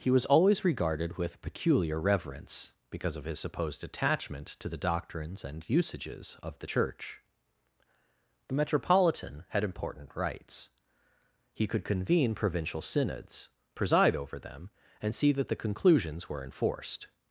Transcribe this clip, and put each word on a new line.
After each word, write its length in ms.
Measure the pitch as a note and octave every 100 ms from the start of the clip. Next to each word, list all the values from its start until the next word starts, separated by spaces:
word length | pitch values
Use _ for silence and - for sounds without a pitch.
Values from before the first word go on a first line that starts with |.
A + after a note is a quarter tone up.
He 80 | C3
was 160 | B2+
always 400 | - D3 F#3+ G#3
regarded 520 | F#3 B2+ E2 D#2 E2 E2+
with 260 | E2+ -
peculiar 580 | E2 - - C3 E2 D#2
reverence, 720 | F2+ G2+ D2 C#2 - - - _ _
because 260 | F2 F2
of 100 | D2+
his 140 | C#2+ D2+
supposed 460 | F2 - D#2+ -
attachment 640 | E2 - C#3 D3+ - C#2+ C#2+ -
to 80 | F2+
the 80 | D#2+
doctrines 640 | F2+ E2+ - E2 D#2 F#2+
and 260 | C#2+ D#2 -
usages 680 | C#3+ - - D#2 G#1 - -
of 160 | E2 -
the 80 |
Church. 580 | - B2+ G2 - - - _ _ _ _ _ _ _ _ _ _ _ _ -
The 60 |
metropolitan 920 | C3+ D3+ D3 - F#3+ F3+ - C2+ C#2 -
had 160 | G#2
important 500 | G2 - E2+ - D2
rights. 540 | - F2 - - - - _ _ _ _ _ _ _ _
He 120 | - G#2+
could 160 | A2
convene 520 | - F#2+ F#2+ E3+ B2
provincial 480 | G#2 G2 E2 D#2+ D#2+
synods, 680 | - C#3+ A#2 B1 - - - _ _
preside 400 | - F#2 E3+ F3
over 240 | D#2 C#2 C#2+
them, 300 | - C2+ F2+ _ _ _
and 140 | G#2+
see 180 | G#2+ D3
that 160 | C3+ C3
the 80 | -
conclusions 720 | G#2+ G2+ F#3 D3+ E2 D#2 -
were 160 | D2
enforced. 640 | C2+ - A2 - - - - _ _